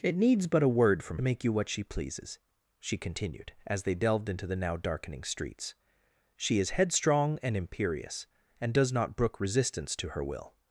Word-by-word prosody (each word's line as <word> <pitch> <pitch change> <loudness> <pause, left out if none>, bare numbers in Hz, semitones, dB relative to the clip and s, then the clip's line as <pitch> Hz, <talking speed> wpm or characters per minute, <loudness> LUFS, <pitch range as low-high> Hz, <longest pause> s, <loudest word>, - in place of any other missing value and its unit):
"It 175 - +1
needs 215 -2 +5
but 165 -2 +4
a - - +7
word 120 -5 +5
from - - -8
make 125 -1 0
you 115 - +3
what 105 -1 0
she 105 - -2
pleases," - - -8 0.4
she - - -3
continued, - - -7
as 100 -2 -2
they 95 - 0
delved 110 +3 +1
into 95 0 -5
the 95 - -2
now 90 -2 -2
darkening 85 - -6
streets. - - -6 0.6
"She - - +1
is 95 - +1
headstrong 155 -4 +3
and 125 -4 -1
imperious 90 -4 -4 0.3
and 120 -1 -2
does 135 -2 +5
not 115 -3 0
brook 115 -2 0
resistance 100 - 0
to - - -4
her 75 - -5
will." 70 - -8
115 Hz, 190 wpm, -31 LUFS, 95-140 Hz, 0.6 s, a